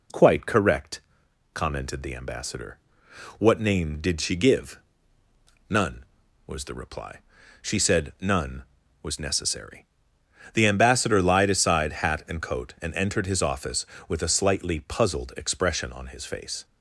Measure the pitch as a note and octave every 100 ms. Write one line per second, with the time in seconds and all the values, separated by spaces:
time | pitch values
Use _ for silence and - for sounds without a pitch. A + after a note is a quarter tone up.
0 | _ - D3 D#2 - A2+ G2 C#2+ - -
1 | _ _ _ _ _ - D#2+ C#2+ C2+ C#2
2 | C#2 B1 C2 A#1 A#1 B1 A1 - _ _
3 | _ - - - G#2+ - G#2+ F#2+ D#2+ D2+
4 | F2 D#2+ - F2 B2+ F#2 C2+ - _ _
5 | _ _ _ _ _ _ _ G#2+ E2 A#1+
6 | - _ _ _ - C#2+ C#2 B1 A#1+ -
7 | G1+ - _ _ - - - G#2 - F2
8 | C#2+ _ F#2+ F#2+ C2+ C2 - _ _ _
9 | E2+ - D2 - - - - - _ _
10 | _ _ _ _ - - G#2+ G2+ A#2 B2+
11 | A#2+ G#2 F2+ F#2 G2 F#2+ F#2+ E2 D2+ -
12 | E2 D2+ - E2 - B1+ B1+ - E2+ D2+
13 | G2 A2 F#2 F2+ D#2+ C2+ C2 - - -
14 | - E2 F2 - G2 G2 F2 D#2+ - -
15 | A2 D#2 B1+ - - - F2+ - A#1+ B1
16 | C2 - - - - - - _